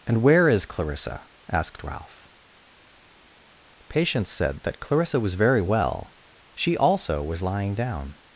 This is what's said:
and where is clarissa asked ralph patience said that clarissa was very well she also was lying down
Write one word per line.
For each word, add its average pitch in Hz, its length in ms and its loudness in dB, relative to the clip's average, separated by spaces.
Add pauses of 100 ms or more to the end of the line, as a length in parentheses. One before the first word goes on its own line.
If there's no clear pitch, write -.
and 113 140 2
where 160 280 6
is 107 160 4
clarissa - 580 -4 (260)
asked - 340 -4
ralph - 440 -14 (1600)
patience 143 400 0
said 69 340 0
that - 160 -6
clarissa 151 400 0
was 104 140 -2
very 110 280 4
well 90 540 -2 (400)
she - 220 -2
also 143 440 2
was 82 200 -4
lying 98 340 -2
down 90 400 -6 (200)